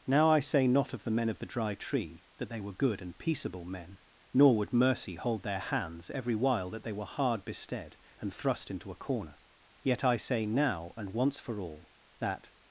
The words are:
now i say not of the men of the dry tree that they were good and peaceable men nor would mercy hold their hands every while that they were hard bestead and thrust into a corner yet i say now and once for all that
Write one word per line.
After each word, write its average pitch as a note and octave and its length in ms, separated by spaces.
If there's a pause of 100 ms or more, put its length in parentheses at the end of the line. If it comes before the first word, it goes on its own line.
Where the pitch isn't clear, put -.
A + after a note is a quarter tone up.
now D3+ 240
i D#3 80
say C#3 280
not C3 260
of B2 100
the A#2+ 80
men A2+ 180
of G#2+ 80
the - 80
dry G#2+ 300
tree E2+ 480 (140)
that A2+ 120
they A2+ 100
were G2+ 140
good A#2+ 280
and F2+ 160
peaceable F#2+ 480
men F#2 340 (340)
nor C3 240
would G#2 160
mercy A#2+ 420
hold A2 280
their G2 160
hands E2+ 500
every A#2+ 260
while G#2+ 360
that G#2+ 120
they A2+ 100
were G2+ 120
hard A#2+ 400
bestead G#2 520 (220)
and G2 140
thrust - 380
into F#2+ 200
a F2+ 40
corner G2 420 (460)
yet B2+ 200
i B2 140
say A2+ 280
now G#2+ 520
and G2 160
once B2+ 260
for G#2+ 200
all E2 320 (260)
that - 340 (180)